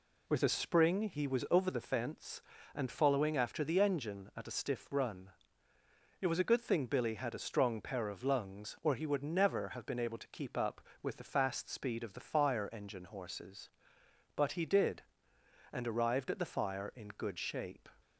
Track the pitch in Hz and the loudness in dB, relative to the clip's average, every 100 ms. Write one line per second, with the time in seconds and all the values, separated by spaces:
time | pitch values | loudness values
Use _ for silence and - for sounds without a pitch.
0 | _ _ _ 147 131 - - 170 160 190 | _ _ _ 2 2 2 2 6 6 4
1 | 214 143 139 127 - 175 185 127 - 123 | -2 -2 0 0 4 4 4 -2 0 0
2 | 123 - - - - - - - 131 - | 0 -6 -12 -14 -14 -20 -10 -4 -4 4
3 | 147 139 151 156 120 - 143 175 202 175 | 4 6 2 2 0 0 2 4 4 2
4 | 110 101 95 - 117 - - 131 - 139 | -2 -6 -10 -10 -6 -4 -2 -4 -2 0
5 | 123 92 95 - _ _ _ _ _ _ | 0 -4 -14 -20 _ _ _ _ _ _
6 | _ _ 180 165 180 233 - 180 123 135 | _ _ 0 0 4 2 4 0 2 2
7 | 120 107 123 107 - - 127 113 - 131 | 2 0 -4 -4 -2 2 4 2 -2 -2
8 | 107 95 127 135 98 98 104 - 160 120 | -2 -2 0 0 -2 -10 -12 -4 -2 0
9 | 147 139 143 170 196 117 98 123 113 123 | 0 -2 0 2 2 2 -4 -6 -4 -2
10 | 120 113 - - 135 - 110 - - - | -2 -4 -10 -8 -4 -2 -2 -4 -20 -8
11 | 139 - 123 143 131 - - - 127 117 | -8 -8 -2 0 0 -2 -8 -6 -4 -4
12 | 113 117 - 156 147 120 101 110 101 104 | -6 -10 -2 2 4 2 -2 -6 -8 -10
13 | 90 104 90 - 95 98 - _ _ _ | -10 -10 -8 -10 -12 -14 -18 _ _ _
14 | - _ _ - 143 - 156 202 147 90 | -20 _ _ 0 0 0 4 4 4 -2
15 | - _ _ _ _ - - 131 120 113 | -14 _ _ _ _ -20 -8 -4 -2 0
16 | 117 131 131 190 180 - 101 95 101 - | 2 0 -2 -4 -4 -2 -2 -2 -6 -8
17 | 104 - 107 90 - 135 95 - - - | -12 -6 -4 -4 -6 -4 -6 -10 -20 -20
18 | _ | _